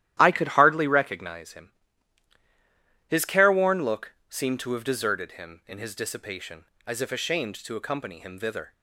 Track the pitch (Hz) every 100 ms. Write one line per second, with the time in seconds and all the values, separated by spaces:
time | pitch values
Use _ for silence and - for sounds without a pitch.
0 | _ - 165 170 151 - 151 156 147 143
1 | 135 92 90 85 80 82 80 _ _ _
2 | _ _ _ _ _ _ _ _ _ _
3 | _ 160 - 190 196 190 185 190 127 107
4 | - _ _ - 131 127 123 120 117 123
5 | 107 95 87 - 85 82 - 98 113 104
6 | 110 - 107 92 - 82 _ _ - 117
7 | 131 127 - 165 113 95 - 113 - 139
8 | 110 82 92 92 110 104 78 _